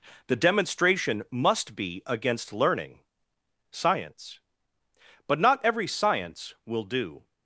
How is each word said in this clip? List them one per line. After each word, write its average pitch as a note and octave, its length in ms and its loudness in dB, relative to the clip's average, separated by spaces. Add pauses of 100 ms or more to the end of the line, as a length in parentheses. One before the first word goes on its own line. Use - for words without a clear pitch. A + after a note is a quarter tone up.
(260)
The B2+ 80 2
demonstration F3 920 2
must C3 460 0
be F2+ 320 -6
against A#2+ 460 -4
learning, G#2 480 0 (720)
science. - 680 -4 (880)
But D3 120 2
not C4 240 4
every A3 240 0
science G#2+ 680 -2 (100)
will A2+ 200 -2
do. G2 400 -6 (200)